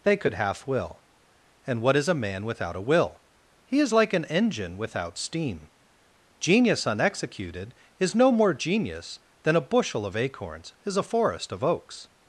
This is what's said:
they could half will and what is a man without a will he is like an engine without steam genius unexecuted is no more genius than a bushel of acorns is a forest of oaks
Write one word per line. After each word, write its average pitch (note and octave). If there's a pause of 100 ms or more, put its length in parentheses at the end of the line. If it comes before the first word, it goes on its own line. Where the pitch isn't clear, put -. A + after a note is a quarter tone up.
they G3+
could B2
half G2
will G#2+ (640)
and A#2
what C3
is C#3+
a F#3
man G2+
without G2
a F#2
will C#3+ (440)
he C4+
is C4
like A3
an E3
engine C#3+
without G2
steam G2+ (680)
genius G#3
unexecuted G#2+ (260)
is F#3
no B3+
more A3
genius C3 (240)
than D#3
a E3
bushel C#3+
of F#2+
acorns G#2 (120)
is G3
a F#3+
forest G#3+
of G2+
oaks - (220)